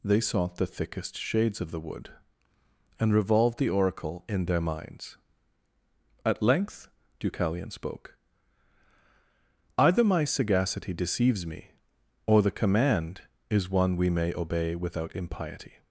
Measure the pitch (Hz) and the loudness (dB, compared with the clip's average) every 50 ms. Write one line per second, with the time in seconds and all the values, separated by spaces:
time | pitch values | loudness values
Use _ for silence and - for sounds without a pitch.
0 | - 101 101 113 - - - 101 90 90 - - 95 - - - 92 - - 90 | 2 2 2 2 2 0 0 0 -2 -2 -2 -4 -4 -4 -2 -8 -8 -6 -6 -10
1 | - - - - - - - 110 113 113 101 - 85 82 87 82 80 80 - 60 | -10 -10 -12 -10 -8 -2 0 0 0 0 -2 -4 -8 -6 -6 -10 -8 -8 -10 -10
2 | - - - - _ _ _ _ _ _ _ _ _ _ _ _ _ _ _ _ | -12 -16 -20 -20 _ _ _ _ _ _ _ _ _ _ _ _ _ _ _ _
3 | 117 110 104 107 101 101 110 107 117 120 117 - 139 104 90 98 95 95 - - | 0 2 4 2 4 4 4 4 4 2 2 0 -2 0 2 2 2 2 0 -2
4 | - 78 85 90 _ - 104 95 90 87 90 85 82 82 80 78 - - - - | -6 -6 -6 -8 _ -4 -2 -2 0 0 0 0 0 -2 -4 -4 -8 -14 -16 -16
5 | - - - _ _ _ _ _ _ _ _ _ _ _ _ _ _ _ _ _ | -18 -18 -20 _ _ _ _ _ _ _ _ _ _ _ _ _ _ _ _ _
6 | _ _ _ _ _ 110 107 - 107 113 131 175 202 - - - - - _ _ | _ _ _ _ _ -2 0 2 2 2 2 2 0 -6 -8 -20 -20 -20 _ _
7 | _ _ _ _ - 98 - - 92 80 82 87 87 87 - - - 76 78 - | _ _ _ _ -6 -6 -2 -2 -2 -2 -2 -4 -8 -10 -12 -8 -8 -8 -8 -8
8 | _ - _ _ _ _ _ _ _ _ _ _ _ _ _ _ _ _ _ _ | _ -20 _ _ _ _ _ _ _ _ _ _ _ _ _ _ _ _ _ _
9 | _ _ _ _ _ _ _ _ _ _ _ _ _ _ _ - 131 160 180 233 | _ _ _ _ _ _ _ _ _ _ _ _ _ _ _ 4 4 4 6 4
10 | 233 208 190 170 151 139 - - 120 104 98 92 95 - - 95 - - 90 82 | 4 4 4 2 2 0 0 -2 2 2 4 2 2 0 -4 -6 -6 -6 -4 -2
11 | 90 85 - - 120 127 117 95 87 82 80 - - - _ _ _ _ _ _ | -2 -4 0 2 4 2 2 2 -4 -8 -8 -10 -14 -20 _ _ _ _ _ _
12 | _ _ _ _ _ - 110 107 95 101 - - 117 98 98 107 135 147 113 85 | _ _ _ _ _ 4 4 6 6 4 0 2 2 2 4 4 4 2 2 0
13 | 80 82 87 - - _ _ _ _ _ 110 101 90 92 95 92 92 92 90 87 | -2 -6 -10 -14 -18 _ _ _ _ _ 0 0 0 0 0 2 2 2 2 2
14 | 90 90 87 85 85 85 - 85 85 82 87 85 82 82 85 85 90 85 - 85 | 2 2 2 2 0 -2 -2 -4 -4 -2 -2 -2 -2 -2 -2 -4 -6 -4 -4 -4
15 | 80 82 - 92 90 87 - - 82 78 80 76 - - - _ _ _ | -6 -4 -6 -8 -6 -6 -6 -8 -8 -10 -10 -14 -16 -18 -20 _ _ _